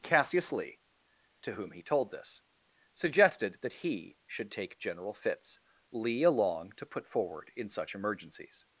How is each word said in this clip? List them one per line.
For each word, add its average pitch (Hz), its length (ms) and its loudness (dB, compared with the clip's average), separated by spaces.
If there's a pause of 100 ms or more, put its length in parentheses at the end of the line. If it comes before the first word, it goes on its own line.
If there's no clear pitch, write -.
Cassius 165 500 4
Lee, 85 280 -4 (600)
to 113 120 -6
whom 95 180 -8
he 85 100 -14
told 131 300 2
this, - 300 -12 (520)
suggested 165 680 4
that 123 120 -4
he 92 440 -6 (100)
should 104 240 -8
take - 260 -6
General 92 360 -6
Fitz. - 460 -2 (320)
Lee 117 320 0
along 98 540 4
to - 80 -12
put - 220 -8
forward 82 480 -2
in 117 120 -6
such 95 280 -4
emergencies. 98 720 -6 (160)